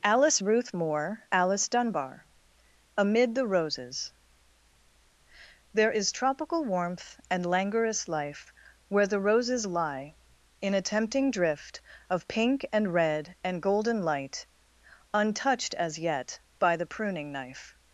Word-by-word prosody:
Alice 240 +5 +6
Ruth 225 +5 +1
Moore 165 +4 -3
(Alice 190 +1 +3
Dunbar) 225 - -1 0.7
Amid 225 +4 +4
the 265 0 +1
Roses 150 - -2 1.6
THERE 220 +1 +5
is 210 -1 +1
tropical 310 +5 -1
warmth 180 -5 -4
and 180 -1 0
languorous 205 +4 +1
life 150 -2 -6 0.3
Where 205 0 +4
the 205 0 0
roses 230 +3 +2
lie 155 -5 -3 0.5
In 195 0 0
a 195 - +4
tempting 225 +8 +1
drift 170 -8 -2 0.3
Of 180 -2 -2
pink 245 +5 +1
and 210 -4 +1
red 160 +1 +1
and 180 -2 -3
golden 210 +2 +1
light 145 -5 -3 0.7
Untouched 215 +5 +1
as 165 -2 -3
yet 160 -6 -3 0.2
by 170 -1 +4
the 175 - -4
pruning 170 -5 -5
knife. 135 - -11
195 Hz, 125 wpm, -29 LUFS, 165-225 Hz, 1.6 s, Alice